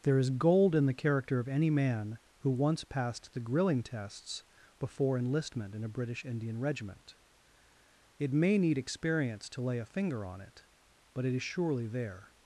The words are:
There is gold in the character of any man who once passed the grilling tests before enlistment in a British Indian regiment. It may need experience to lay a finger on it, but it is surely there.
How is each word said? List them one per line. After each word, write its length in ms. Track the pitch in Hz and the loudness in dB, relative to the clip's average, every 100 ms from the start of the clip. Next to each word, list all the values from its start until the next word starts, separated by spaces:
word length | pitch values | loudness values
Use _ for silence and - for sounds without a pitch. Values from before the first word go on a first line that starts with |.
There 140 | 143 135 | 6 4
is 140 | 131 | 4
gold 420 | 131 160 185 196 | 4 6 6 6
in 140 | 156 139 | 6 4
the 80 | |
character 420 | 127 151 139 131 127 | 2 2 2 2 -2
of 100 | 123 | 0
any 220 | 139 160 | 2 4
man 480 | 147 135 113 107 113 _ _ | 4 2 0 -4 -10 _ _
who 100 | 139 | -2
once 340 | 127 147 160 | 2 0 0
passed 500 | - 139 120 117 - | -4 -4 -4 -6 -10
the 60 | 127 | -10
grilling 440 | 117 143 190 131 | -2 0 2 2
tests 600 | 113 113 101 - - - _ _ - _ | -2 -8 -10 -12 -14 -14 _ _ -20 _
before 360 | 123 - 135 | -10 -2 0
enlistment 600 | 127 123 147 - 120 101 | 0 0 -2 -4 -8 -8
in 80 | 107 | -8
a 60 | 110 | -8
British 360 | 107 120 120 | -6 -6 -6
Indian 340 | 131 117 113 113 | -8 -6 -6 -4
regiment. 540 | 139 143 104 - - - _ _ _ _ _ _ _ _ _ _ | -2 -4 -8 -14 -20 -20 _ _ _ _ _ _ _ _ _ _
It 160 | 143 | 0
may 240 | 143 175 208 | 2 4 4
need 220 | 170 135 | 4 2
experience 680 | - - 165 160 127 107 - | -2 -4 -2 0 0 -4 -10
to 120 | - | -6
lay 160 | 123 123 | -4 -4
a 80 | |
finger 400 | 110 190 196 123 | -4 -4 -2 -2
on 160 | 95 95 | -6 -12
it, 240 | 104 - _ _ _ _ _ | -16 -20 _ _ _ _ _
but 120 | 131 | -4
it 100 | 127 | -2
is 80 | 127 | -2
surely 420 | - - 170 131 | -2 -2 0 0
there. 460 | 113 123 113 92 - _ | -2 -4 -6 -10 -18 _